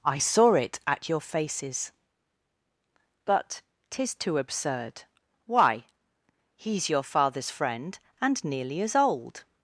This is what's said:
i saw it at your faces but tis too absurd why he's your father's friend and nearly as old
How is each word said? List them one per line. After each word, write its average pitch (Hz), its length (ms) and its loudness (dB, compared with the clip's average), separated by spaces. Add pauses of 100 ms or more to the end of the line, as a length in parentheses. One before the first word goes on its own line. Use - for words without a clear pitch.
i 143 160 0
saw 226 360 6
it 127 320 2
at - 240 -2
your 160 100 0
faces 147 720 -6 (1300)
but - 360 0 (280)
tis 262 240 -4
too 160 240 -2
absurd 131 680 -4 (420)
why 147 400 2 (720)
he's 208 320 -4
your 143 160 0
father's 139 460 0
friend 131 480 -6 (240)
and 262 220 0
nearly 139 380 -4
as 214 140 -4
old 170 480 0 (200)